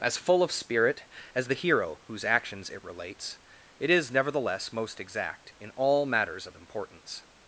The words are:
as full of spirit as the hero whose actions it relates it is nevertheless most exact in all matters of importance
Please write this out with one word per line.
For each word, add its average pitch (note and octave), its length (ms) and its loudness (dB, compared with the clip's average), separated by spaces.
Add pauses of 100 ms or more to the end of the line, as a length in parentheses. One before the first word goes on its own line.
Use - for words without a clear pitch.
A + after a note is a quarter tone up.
as A#2+ 160 0
full F3+ 240 4
of F3 100 2
spirit A#2 540 0 (300)
as B2+ 120 0
the B2+ 60 0
hero A#2 520 2
whose A2 180 -10
actions G#2+ 480 0
it F#2+ 120 -14
relates F2 540 -12 (420)
it C#3 100 0
is E3 220 4
nevertheless C3 600 0
most A2+ 300 -6
exact F#2 580 -6
in G#2 160 -14
all C#3+ 300 4
matters G2+ 420 0
of E2 80 -18
importance - 680 -12 (220)